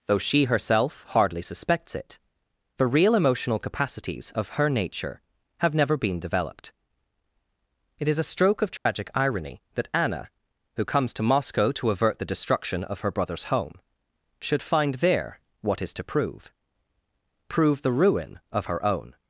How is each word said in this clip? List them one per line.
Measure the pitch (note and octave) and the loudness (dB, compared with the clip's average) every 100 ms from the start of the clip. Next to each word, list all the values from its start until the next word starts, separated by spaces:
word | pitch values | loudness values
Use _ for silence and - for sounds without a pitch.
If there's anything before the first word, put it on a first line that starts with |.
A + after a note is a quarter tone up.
| - | 2
Though | G2+ | 0
she | - D3 | 2 2
herself | B2+ A#2 - A2 B2 - - | 2 0 2 2 2 -4 -2
hardly | - G2 E2+ | 2 2 0
suspects | - - - E3+ - | -4 -4 0 -2 -2
it, | - - - _ _ _ _ _ - | -10 -10 -18 _ _ _ _ _ 0
the | B2+ | 2
real | C#3+ G3 | 4 6
emotional | A#3 D3 B2 - A2 | 6 4 2 0 -2
capacities | - - C#3 - - B1+ - | -2 -4 -4 -2 -6 -4 -4
of | A2+ G#2 | -4 -4
her | - D3 | 0 0
nature | B2+ F#2 - D2+ - _ _ _ _ | 2 -2 -4 -8 -8 _ _ _ _
have | E3+ | 0
never | D#3 C#3 D3+ | 2 2 2
been | G#2 F2 | 0 -2
developed. | E2+ F#2 D#2+ - - _ _ _ _ _ _ _ _ _ _ _ _ _ | -2 -2 -2 -8 -20 _ _ _ _ _ _ _ _ _ _ _ _ _
It | D3 | -2
is | D3+ | 0
a | |
stroke | D3+ - F#3+ G#3 | -2 2 2 2
of | G3+ | -2
tragic | - A#2 G#2+ G2+ | -2 -2 -2 -4
irony | - C3+ G#2 D2 B1+ _ | -2 0 -2 -6 -12 _
that | - - | -8 -4
Anna, | E3 D3+ D#2 - _ _ _ _ | -2 -2 -4 -8 _ _ _ _
who | - | -6
comes | G#2+ C#3+ B2+ | 0 0 0
to | - | 0
Moscow | A2 C3+ - - G#2+ | 2 2 2 0 0
to | C#3 A#2 | 2 0
avert | G2 A2+ - | 2 0 0
the | |
destruction | F#2 F#2+ - C3 - F2+ | -4 -4 0 -2 0 -4
of | F#2 G2 | -4 -4
her | G#2 | -2
brother's | F#2+ F2+ E2+ | -2 -4 -4
home, | - B2+ D2+ - _ _ _ _ _ _ | -2 -2 -2 -12 _ _ _ _ _ _
should | - D3 | -4 -4
find | - D#3+ D3 | 0 0 0
there | B2+ F3 C3+ A#1 - _ _ | 2 2 2 -2 -12 _ _
what | G#2+ F#2+ | -2 -2
is | F#2 | -2
to | - | -6
prove | - D3+ G#2 - - _ _ _ _ _ _ _ _ _ _ | -2 -2 -2 -6 -20 _ _ _ _ _ _ _ _ _ _
prove | - D3+ C#3+ | 2 4 4
the | C3 | 0
ruin | B2 G3 G#2+ C2 G1+ _ | 4 4 2 -4 -14 _
of | - | -4
her | - F2 | -2 -2
own. | G#2 F2+ A#1 - | 0 0 -4 -20